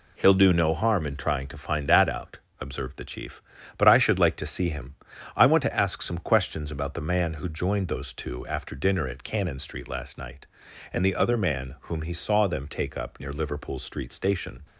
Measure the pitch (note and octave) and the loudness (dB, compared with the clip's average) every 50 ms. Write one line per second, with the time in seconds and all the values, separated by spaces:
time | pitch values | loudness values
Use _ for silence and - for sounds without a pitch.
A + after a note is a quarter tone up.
0 | _ _ - - - G2 G2 F#2+ G2 F#2+ F2 E2+ E2 D#2 D#2+ D#2 A2 A2+ G#2+ F2+ | _ _ -8 4 6 6 8 8 6 6 6 4 4 2 2 2 2 2 2 2
1 | D#2 D2 C#2+ C#2 - D#2+ D2 C2 C#2 C#2 - - - - D#2 D2+ C#2+ D2 E2 F#2 | 0 -2 -6 -2 -2 -2 -2 -2 -4 -8 -10 -10 -4 -4 -2 -2 2 4 4 4
2 | F#2+ D#2 A#1+ A#1 A#1+ _ - - _ _ _ _ C2+ C#2 - - C2 C2 - - | 4 2 0 -6 -8 _ -18 -20 _ _ _ _ -10 -8 -6 -6 -6 -6 -8 -10
3 | B1+ - - A#1 A1 - - - _ _ - - - - - - - G#2+ A2+ C3 | -10 -10 -8 -10 -10 -10 -14 -16 _ _ -20 -20 -20 -20 -2 6 6 8 8 8
4 | C3 - F#2+ F2+ F2+ E2 - - - - - - F#2 E2+ D2+ C#2 B1 C2 - _ | 6 4 4 6 4 4 4 0 -4 -2 0 0 0 0 -2 -4 -6 -8 -12 _
5 | - - - - - - - - A2 C#3 D#3 D#3+ - - - A#2 G2+ F#2+ - - | -20 -20 -18 -16 -16 -10 2 4 6 6 6 4 2 0 0 0 0 0 0 -4
6 | - - F2 F2 - - A2+ G#2+ - - - D#2+ D2+ D2 D2+ C#2 C#2+ C#2 - - | -4 -4 -4 -4 2 4 4 4 4 0 -4 -6 -4 -4 -4 -4 -4 -4 -4 -4
7 | D2+ D#2+ F2+ F2+ F2 E2 D#2 D2+ D#2 F2 D#2 - F2+ F#2 G#2 G2+ F#2+ C#2+ - C2 | -2 0 0 0 0 0 -2 -4 -6 -6 -4 -2 0 0 0 0 0 -2 -2 -4
8 | C2+ - - - - C2 B1 B1 - - D2+ D2+ - - - C2 D2+ F#2+ G2 F2+ | -4 -6 -6 -6 -6 -6 -6 -6 -4 -4 -4 -6 -4 -8 -8 0 0 2 2 2
9 | C#2 B1+ B1 - - - - G#2+ F#2+ D#2 C#2 C2 - - - C2+ B1 - C2 B1+ | 0 -2 -4 -8 -8 -4 -2 -2 -2 -2 -2 -4 -6 -6 -8 -10 -8 -6 -6 -8
10 | A#1+ - - - C2 B1 C2 C2+ - _ _ - - - - - - - - - | -8 -8 -10 -10 -10 -10 -12 -16 -20 _ _ -20 -20 -20 -20 -18 -16 -6 -2 2
11 | F#2 F#2+ G2+ - G2+ G#2 A#2+ A2+ G2+ D#2+ C#2 C2 C2 C2 C2 - - - E2+ D#2+ | 2 2 2 2 2 2 2 0 0 0 0 -2 -4 -8 -10 -12 -6 -4 -4 -4
12 | D#2 E2+ E2+ - - - G#2 G#2+ G#2+ F2+ - C2+ C#2 C#2 - - C#2+ C#2 - B1+ | -2 -2 -2 -2 0 2 2 2 2 2 0 -2 -4 -6 -4 -4 -4 -4 -4 -6
13 | A#1+ A#1+ _ - C2+ C#2 C#2 C#2+ D#2 C#2+ D2+ C#2 - - C#2 C2+ - - - D2 | -8 -8 _ -10 -8 -6 -4 -4 -2 -2 -4 -6 -4 -6 -6 -6 -6 -6 -6 -6
14 | C2 A#1 - - - G2 G2+ F#2+ - - - C2 - - _ | -4 -2 -4 0 2 0 0 0 -2 -8 -10 -12 -18 -20 _